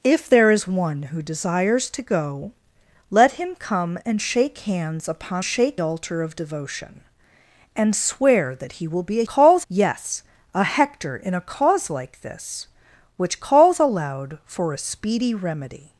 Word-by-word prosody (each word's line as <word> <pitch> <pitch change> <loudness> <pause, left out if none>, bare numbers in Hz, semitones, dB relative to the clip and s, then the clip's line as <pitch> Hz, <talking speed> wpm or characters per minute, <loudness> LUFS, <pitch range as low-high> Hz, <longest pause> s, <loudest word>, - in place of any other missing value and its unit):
If 300 +4 +3
there 230 -4 +7
is 215 -3 +3
one 175 -6 -3
who 160 +3 -8
desires 180 +10 -1
to 275 - -7
go, 175 - -4 0.6
let 240 +6 +7
him 355 +5 -7
come 175 - -4
and 225 -2 -1
shake 250 +5 0
hands 160 -6 -5
upon 180 +3 -6
shake 245 +1 0
altar 165 +1 -4
of 160 0 -8
devotion, 150 -4 -9 0.7
and 215 -1 +1
swear 220 - +3
that - - -13
he 165 - -8
will 175 +3 -3
be 210 +5 -3
a - - +2
calls; 315 +9 +6
yes, 200 +2 -1 0.3
a - - +2
Hector 285 -1 0
in 190 -2 -6
a 180 - -2
cause 310 - +1
like 130 -4 -9
this, - - -10 0.5
which 180 -1 -3
calls 330 +5 +6
aloud 155 - -1
for 170 -4 -5
a 140 - -8
speedy 235 - -3
remedy." 155 - -8
185 Hz, 160 wpm, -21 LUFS, 160-245 Hz, 0.7 s, there